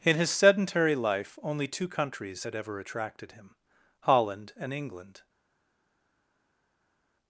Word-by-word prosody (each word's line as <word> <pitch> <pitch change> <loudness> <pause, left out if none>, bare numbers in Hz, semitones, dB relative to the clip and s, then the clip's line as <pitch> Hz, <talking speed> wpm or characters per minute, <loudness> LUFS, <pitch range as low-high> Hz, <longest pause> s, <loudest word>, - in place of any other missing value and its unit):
In 165 -1 +6
his 170 0 +2
sedentary 195 -6 +5
life, 105 -6 -2
only 150 -2 -3
two 180 +6 -5
countries 125 - -6
had 115 -1 -8
ever 105 -2 -7
attracted 110 +2 -9
him: 100 -4 -24 0.5
Holland 105 -6 +2
and 135 0 -8
England. 100 -10 -11
125 Hz, 115 wpm, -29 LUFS, 105-155 Hz, 0.5 s, In